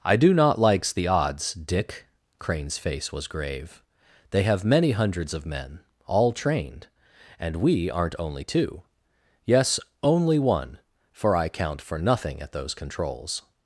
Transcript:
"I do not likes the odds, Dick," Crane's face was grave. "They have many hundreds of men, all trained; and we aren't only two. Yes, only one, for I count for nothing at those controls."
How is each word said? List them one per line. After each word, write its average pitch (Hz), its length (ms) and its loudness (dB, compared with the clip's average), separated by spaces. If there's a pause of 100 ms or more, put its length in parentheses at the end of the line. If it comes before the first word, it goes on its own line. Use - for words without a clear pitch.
"I 95 120 4
do 156 180 6
not 151 240 4
likes 107 340 4
the 87 160 -2
odds, 73 460 0
Dick," 90 540 -4 (320)
Crane's 76 380 -6
face - 340 -6
was 71 160 -8
grave. 71 560 -8 (480)
"They 98 120 4
have 101 200 2
many 147 280 4
hundreds 98 420 -2
of 76 120 -8
men, 71 360 -10 (260)
all 117 260 2
trained; 117 540 -4 (520)
and 82 180 -4
we 98 320 2
aren't 85 280 -2
only 73 260 -6
two. - 400 -4 (600)
Yes, 127 340 4 (220)
only 160 380 4
one, 82 400 0 (320)
for 101 240 2
I 82 140 0
count 76 320 -4
for - 180 -8
nothing 82 420 0
at 69 100 -12
those 67 220 -8
controls." 71 680 -8 (220)